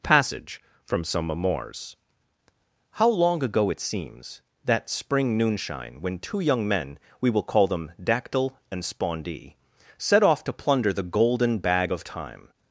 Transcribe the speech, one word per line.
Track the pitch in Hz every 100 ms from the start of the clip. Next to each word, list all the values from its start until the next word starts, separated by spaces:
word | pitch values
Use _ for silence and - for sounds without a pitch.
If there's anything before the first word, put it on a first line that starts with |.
PASSAGE | - 151 131 - - - _ _
FROM | - 98
SOME | 80 87 82
MEMOIRS | 80 92 73 57 - - - _ _ _ _ _ _ _ _ _
How | - 233
long | 202 175 175
ago | 127 110 101
it | 82
seems, | - 101 69 57 62 - _ _
that | - 117 -
spring | - - 139 135 110
noonshine | 113 104 - 71 60 64
when | 90 92
two | - 202
young | 156 127 104
men | 98 69 69 _ _
(we | 127
will | 107
call | - 107 95
them | 87 82 -
Dactyl | 90 117 - 135 131 - _
and | 92
Spondee) | - - 90 80 78 80 - _ _ _ - _
set | - 208
off | 202 151
to | -
plunder | - - 135 107
the | 95
golden | 90 104 117 120 120 110
bag | 90 90 90
of | 87
Time. | - - 69 50 50 _ _